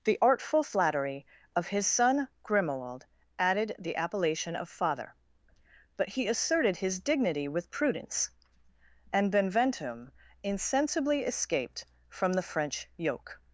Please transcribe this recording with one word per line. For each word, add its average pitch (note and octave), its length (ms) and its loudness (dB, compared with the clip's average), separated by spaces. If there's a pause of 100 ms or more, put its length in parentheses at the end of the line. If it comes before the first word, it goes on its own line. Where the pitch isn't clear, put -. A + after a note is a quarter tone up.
The - 180 2
artful C4+ 420 4
flattery D3 640 0 (300)
of F3 120 2
his G3+ 200 0
son C4 400 2 (160)
Grimoald C3+ 600 0 (340)
added F#3+ 420 0
the E3+ 160 -4
appellation E3 600 -2
of F3 140 -6
father, C#3+ 440 -2 (800)
but - 140 -2
he A#3+ 180 -2
asserted A#3 500 2
his F#3 220 -2
dignity F#3 480 0
with D#3+ 240 -4
prudence, - 580 -2 (840)
and G3 180 2
Benventum F#3 800 0 (320)
insensibly C#4+ 800 0
escaped - 600 -4 (240)
from F#3 240 0
the F#3 80 2
French - 560 -4
yoke. D3 420 -4 (140)